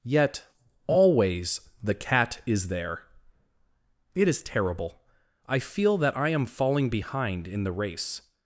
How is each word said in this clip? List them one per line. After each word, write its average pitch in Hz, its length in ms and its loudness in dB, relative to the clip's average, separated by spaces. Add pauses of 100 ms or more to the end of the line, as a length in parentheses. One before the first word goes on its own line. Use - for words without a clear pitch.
Yet 139 420 0 (420)
always 101 800 4 (140)
the 104 120 0
cat - 500 0
is 101 220 0
there. 85 360 -6 (1120)
It 190 120 4
is 160 160 0
terrible. 87 580 -4 (460)
I 131 120 0
feel 202 400 0
that 143 180 0
I 143 120 0
am 151 160 0
falling 135 440 0
behind 104 580 -4
in 101 160 -4
the 95 80 -2
race. 92 500 -6 (240)